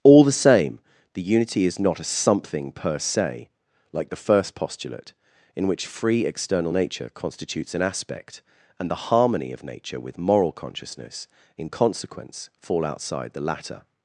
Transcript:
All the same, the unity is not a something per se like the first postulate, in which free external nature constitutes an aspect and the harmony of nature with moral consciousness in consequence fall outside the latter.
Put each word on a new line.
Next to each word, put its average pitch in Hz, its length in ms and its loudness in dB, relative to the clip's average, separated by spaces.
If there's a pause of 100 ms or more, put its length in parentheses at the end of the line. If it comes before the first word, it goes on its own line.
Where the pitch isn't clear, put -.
All 143 200 12
the 139 80 6
same, 92 480 4 (340)
the 95 80 -8
unity 110 440 2
is 87 120 0
not 95 220 0
a 85 40 -10
something 78 680 -2
per 76 260 -4
se 67 520 -4 (440)
like 80 160 -6
the 92 60 -8
first 101 400 2
postulate, - 580 -10 (420)
in 95 120 -2
which 90 180 -2
free 113 400 -2
external 85 480 -2
nature 90 440 -2
constitutes - 600 -8
an 87 80 -2
aspect - 580 -8 (380)
and 90 100 -6
the 82 220 -6
harmony 113 420 2
of 64 120 -14
nature 64 340 -12
with 62 180 -12
moral 92 360 2
consciousness - 760 -14 (300)
in 80 120 -8
consequence - 800 -4 (120)
fall 85 240 -2
outside 67 480 -6
the 71 80 -12
latter. - 440 -8 (200)